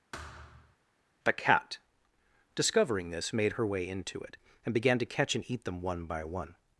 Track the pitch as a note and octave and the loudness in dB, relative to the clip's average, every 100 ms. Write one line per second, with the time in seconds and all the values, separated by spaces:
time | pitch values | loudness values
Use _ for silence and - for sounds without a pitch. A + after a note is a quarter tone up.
0 | _ - - - - - - _ _ _ | _ -14 -14 -16 -18 -20 -20 _ _ _
1 | _ _ - - - G#2+ - - _ _ | _ _ 0 2 4 4 4 -16 _ _
2 | _ _ _ _ _ - - A3+ D#3 G2 | _ _ _ _ _ -2 2 2 2 0
3 | E2+ E2+ - A#2 G#2+ - A2 G2 F2+ F#2+ | -2 -6 -2 2 2 2 0 0 -2 -6
4 | F2 - - - _ _ - A2+ B2+ B2 | -6 -10 -12 -16 _ _ -2 2 4 4
5 | A#2 - C#3 A#2 - B2 - F2+ F2+ F2 | 0 0 2 2 -2 -6 -4 -4 -4 -4
6 | E2 E2 D#2 F2+ D#2+ - _ | -4 -6 -4 -6 -8 -14 _